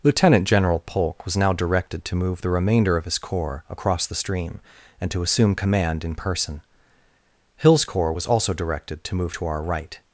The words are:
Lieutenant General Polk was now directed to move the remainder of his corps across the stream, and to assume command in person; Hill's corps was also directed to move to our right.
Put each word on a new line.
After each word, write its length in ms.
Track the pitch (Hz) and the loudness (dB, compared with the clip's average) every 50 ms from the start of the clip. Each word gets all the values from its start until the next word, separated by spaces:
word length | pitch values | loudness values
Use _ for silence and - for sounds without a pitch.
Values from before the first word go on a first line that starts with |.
| - | 4
Lieutenant 440 | 147 139 - 190 180 135 98 92 | 2 4 6 6 6 6 6 4
General 340 | - 110 101 95 90 85 82 | 4 2 4 4 2 0 0
Polk 440 | _ - - 101 87 80 - _ - | _ -4 -2 0 0 0 -2 _ -10
was 120 | 95 87 | -4 -2
now 160 | 98 98 98 92 | 0 2 2 2
directed 500 | 85 90 85 90 92 87 _ - 87 - | 0 0 0 0 0 0 _ -10 -10 -8
to 100 | - 90 | -4 -2
move 260 | 90 90 92 90 - | -2 0 -2 -4 -4
the 80 | - 92 | -2 -2
remainder 480 | 90 90 90 104 113 117 107 92 87 | 0 2 2 2 4 4 4 4 2
of 80 | 82 80 | 0 -2
his 140 | 85 - - | -4 -8 -8
corps 440 | - - 95 90 82 73 69 71 - _ | -6 -6 -4 -4 -4 -4 -6 -10 -10 _
across 380 | 87 - - 101 90 85 - | -14 -4 -2 -2 -2 -2 -4
the 80 | - 85 | -6 -6
stream, 440 | - - - 98 90 85 78 - 98 - - - - - - _ _ | -8 -6 -4 -4 -4 -4 -6 -10 -14 -18 -20 -20 -20 -20 -20 _ _
and 120 | - 90 | -6 -4
to 100 | - 90 | -2 -2
assume 320 | 87 - - - 117 101 95 | -2 0 2 4 4 4 4
command 500 | - 98 98 101 101 87 82 80 80 80 | 2 0 0 2 2 0 0 -2 -4 -4
in 120 | 82 80 | -6 -8
person; 460 | - - 98 90 - - - 73 73 _ _ _ _ _ _ _ _ _ _ _ _ _ _ _ _ _ _ _ | -6 -4 -4 -4 -4 -6 -8 -8 -12 _ _ _ _ _ _ _ _ _ _ _ _ _ _ _ _ _ _ _
Hill's 300 | _ - 156 165 151 - | _ 6 6 6 6 2
corps 300 | - - 95 85 80 | -2 -2 -2 0 0
was 160 | 80 85 - | -2 -4 0
also 260 | - 120 113 - - 90 | 0 0 0 2 -2 -2
directed 500 | 85 87 82 78 76 _ - 80 73 _ | -2 -2 -4 -4 -6 _ -10 -12 -10 _
to 100 | - 95 | -6 -4
move 180 | 90 90 82 | -2 -4 -4
to 140 | - - 90 | -4 -6 -6
our 180 | 82 76 76 | -4 -4 -4
right. 380 | 78 85 87 78 76 - - - _ _ | -2 -4 -4 -4 -4 -10 -18 -20 _ _